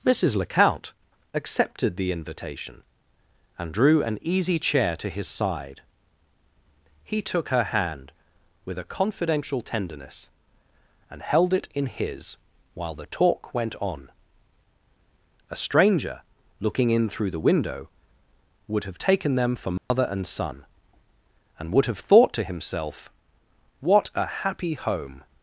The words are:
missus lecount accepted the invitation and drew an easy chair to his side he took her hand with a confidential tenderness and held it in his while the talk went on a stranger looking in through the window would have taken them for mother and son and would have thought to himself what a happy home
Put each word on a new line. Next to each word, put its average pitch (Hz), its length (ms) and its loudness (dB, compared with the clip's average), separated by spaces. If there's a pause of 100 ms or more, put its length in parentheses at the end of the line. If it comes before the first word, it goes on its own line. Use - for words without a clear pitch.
missus 190 320 4
lecount 104 580 2 (420)
accepted - 600 0
the 92 160 0
invitation 78 680 -8 (800)
and 85 120 -4
drew 143 300 6
an 107 220 -2
easy 175 340 0
chair 104 380 2
to 101 140 -6
his 92 180 -6
side 76 540 -4 (1200)
he 214 180 -2
took - 280 -2
her 123 180 2
hand 82 480 -2 (520)
with 90 140 -6
a 87 60 -8
confidential 160 760 -2
tenderness 80 680 -6 (840)
and 113 120 -12
held 175 320 2
it - 180 -4
in 143 140 -2
his 71 500 -6 (380)
while 82 200 -6
the 73 120 -10
talk - 460 0
went 117 280 -2
on 78 280 -6 (1400)
a - 60 -8
stranger 139 640 2 (420)
looking 117 300 2
in 113 180 2
through 101 220 -2
the 80 80 -4
window 87 500 0 (760)
would 107 180 -2
have 92 140 -10
taken 190 360 2
them 123 200 2
for 95 160 -4
mother 113 380 0
and 95 160 -4
son 71 400 -6 (920)
and 82 160 -6
would 135 140 4
have 113 120 -6
thought 226 360 8
to 101 100 0
himself 82 680 -6 (680)
what 190 340 2
a 95 120 0
happy 180 480 -4
home 69 500 -4 (180)